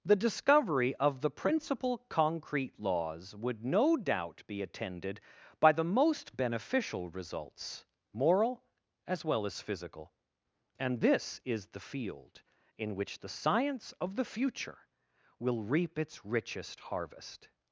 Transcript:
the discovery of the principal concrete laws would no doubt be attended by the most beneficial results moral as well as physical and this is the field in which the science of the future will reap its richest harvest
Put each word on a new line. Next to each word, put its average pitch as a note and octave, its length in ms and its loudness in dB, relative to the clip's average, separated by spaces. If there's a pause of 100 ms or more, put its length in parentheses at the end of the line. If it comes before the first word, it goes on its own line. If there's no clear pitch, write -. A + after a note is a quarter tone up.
the F#3+ 120 6
discovery F#3+ 800 4
of C3+ 240 2
the C#3+ 100 0
principal B3 680 0 (100)
concrete D#3 720 0
laws F2 560 -2
would A2 280 -2
no G#3+ 320 4
doubt A#2 520 -2
be G2+ 160 -4
attended F#2+ 580 -6 (380)
by D#3 140 10
the D#3 100 0
most B3+ 520 2
beneficial A#2 760 0
results E2+ 760 -8 (260)
moral F#3 520 2 (420)
as F3 180 -4
well B2 220 0
as - 160 -4
physical E2+ 500 -8 (680)
and B2+ 240 -2
this - 440 2
is A2+ 240 -4
the G2 120 -12
field F2 640 -10 (340)
in G#2+ 160 -4
which G2 260 -4
the G2 80 -12
science A#3+ 720 -2
of F#3+ 140 -4
the A#3+ 100 -2
future - 640 -6 (520)
will A#2 240 0
reap D#3 340 0
its - 260 -6
richest G#2 560 -4
harvest - 680 -8 (220)